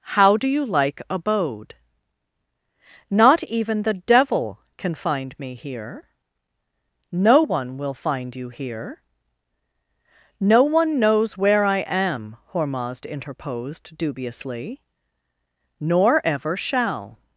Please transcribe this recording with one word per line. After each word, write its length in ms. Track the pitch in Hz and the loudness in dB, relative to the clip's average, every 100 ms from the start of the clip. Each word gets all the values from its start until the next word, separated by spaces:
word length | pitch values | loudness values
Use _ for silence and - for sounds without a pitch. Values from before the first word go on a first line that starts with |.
How 360 | - - 196 214 | -4 4 4 4
do 100 | 269 | 0
you 180 | 285 | -2
like 360 | 262 165 139 - - | 0 0 0 -4 -8
abode?" 640 | 190 214 214 160 107 107 - _ _ _ _ _ _ _ _ _ _ _ - _ | -4 -2 -2 -2 -6 -14 -20 _ _ _ _ _ _ _ _ _ _ _ -20 _
"Not 340 | 196 233 330 | 6 6 6
even 400 | - 226 220 214 | 0 -4 -2 -2
the 100 | 208 | -2
devil 640 | 190 - 240 277 175 113 95 _ _ | -4 4 4 4 0 -2 -8 _ _
can 160 | 180 | -6
find 440 | 160 175 139 135 - | -4 -2 -4 -6 -10
me 180 | 131 123 | -12 -10
here." 520 | 147 123 110 214 _ _ _ _ _ _ _ _ _ _ _ | -10 -8 -10 -12 _ _ _ _ _ _ _ _ _ _ _
"No 300 | 175 208 277 | 0 4 6
one 380 | 294 160 127 131 | 4 -2 -4 -6
will 160 | 143 | -8
find 400 | 135 160 135 127 123 | -4 -4 -4 -6 -10
you 140 | 123 | -12
here!" 520 | 117 131 113 156 330 _ _ _ _ _ _ _ _ _ _ _ _ _ _ | -8 -8 -6 -10 -12 _ _ _ _ _ _ _ _ _ _ _ _ _ _
"No 220 | 196 226 | 4 6
one 360 | 294 320 320 294 | 6 4 2 2
knows 360 | 214 214 220 196 | 2 2 0 0
where 280 | 196 208 | 2 4
I 140 | 202 196 | 2 0
am," 560 | - 185 190 131 107 113 _ | -2 -2 -2 -2 -8 -14 _
Hormazd 540 | 180 147 131 123 127 - | -4 -2 -4 -6 -8 -8
interposed 920 | 147 147 131 156 120 127 160 - 160 | -10 -10 -10 -8 -6 -6 -10 -16 -6
dubiously. 840 | 156 135 123 - 135 120 147 277 _ _ _ _ _ _ _ _ _ _ | -6 -4 -8 -8 -8 -8 -8 -12 _ _ _ _ _ _ _ _ _ _
"Nor 420 | 156 175 208 302 | 0 4 4 2
ever 320 | 165 143 151 185 | 0 -2 -4 -4
shall." 640 | - 262 226 127 104 110 _ | -2 -2 -2 -4 -10 -18 _